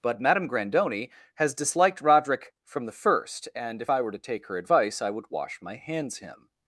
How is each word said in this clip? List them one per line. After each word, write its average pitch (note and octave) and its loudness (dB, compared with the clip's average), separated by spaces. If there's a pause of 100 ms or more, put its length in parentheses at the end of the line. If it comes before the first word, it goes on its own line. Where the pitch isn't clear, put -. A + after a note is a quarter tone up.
But A#2 -2
Madame E3 2
Grandoni A#2+ -2 (240)
has D3+ 0
disliked F3+ 2
Roderick D3+ 4 (100)
from B2 -8
the A2 -10
first, - -2
and A#2 -2
if A#2 -2
I C3 2
were A2 -2
to G2+ -10
take A2+ -8
her F#2+ -6
advice G#2+ 2
I G#2 -2
would G#2+ -8
wash D2 -8
my F2 -12
hands D3+ -8
him. D#2 -18 (180)